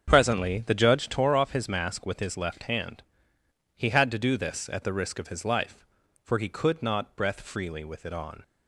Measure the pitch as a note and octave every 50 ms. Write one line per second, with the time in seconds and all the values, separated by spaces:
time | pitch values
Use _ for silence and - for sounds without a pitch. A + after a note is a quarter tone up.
0 | _ - D3+ C#3 A#2+ A#2+ A2+ F#2 F2+ F2+ F#2 G#2+ A2+ - A2 G2+ A2+ A#2 B2+ C#3
1 | - - - - C3 C#3+ D3 C3+ C#3 - - C3+ A2+ - G2+ F2+ E2+ F2+ - -
2 | - F#2+ F2 - G#2 F2+ - F#2 F2 E2+ - - - - A#2 A2+ E2+ F2 - -
3 | - _ _ _ _ _ _ _ _ _ _ _ _ _ _ _ - A#2 G#2 C#3+
4 | C#3 B2 A2+ A2 A2+ B2+ C3 A2+ - D#2+ - - - - G2+ F#2 - G2+ F#2+ G2
5 | F2+ - - - F2 - F2+ F2+ - G#2+ A#2+ G#2+ - - - - _ _ _ _
6 | _ _ _ _ _ - A#2+ G#2+ A2 F#2 - - - D#3+ D#3+ D#3+ C3 A2+ G#2+ G#2
7 | F#2+ _ _ - G#2 G2 G2+ - - - - G#2 F#2 E2+ D#2+ D#2 D#2 D#2 D#2+ -
8 | - E2+ F2 E2+ D#2 D#2 D#2 D#2+ - _ _ _ _